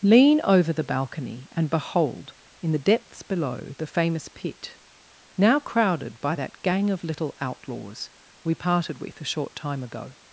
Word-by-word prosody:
Lean 265 +9 +9
over 180 -4 +5
the 155 0 -1
balcony 130 -2 -5
and 165 -2 0
behold 160 -2 -1 0.3
in 165 - -2
the 155 - +1
depths 220 - +1
below 145 -8 -4
the 160 - -4
famous 165 0 -1
pit, - - -9 0.6
now 220 +9 +6
crowded 195 - 0
by 145 +4 -1
that - - -7
gang 195 +2 +2
of 190 -3 -1
little 160 -2 -4
outlaws 130 -2 -7 0.4
we 165 0 +1
parted 175 -1 -1
with - - -11
a - - -9
short 150 0 -3
time 145 -3 -5
ago. 120 - -10
165 Hz, 165 wpm, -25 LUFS, 145-195 Hz, 0.6 s, Lean